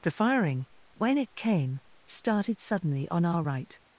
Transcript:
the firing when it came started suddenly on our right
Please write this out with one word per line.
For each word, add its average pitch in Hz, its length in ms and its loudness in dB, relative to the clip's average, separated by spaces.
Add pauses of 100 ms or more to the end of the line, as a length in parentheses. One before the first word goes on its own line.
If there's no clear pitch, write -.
the 170 60 0
firing 170 600 0 (260)
when 262 240 2
it 262 160 -4
came 139 460 0 (260)
started 208 540 -2
suddenly 147 480 -2
on 170 180 2
our 170 160 0
right 139 400 -6 (200)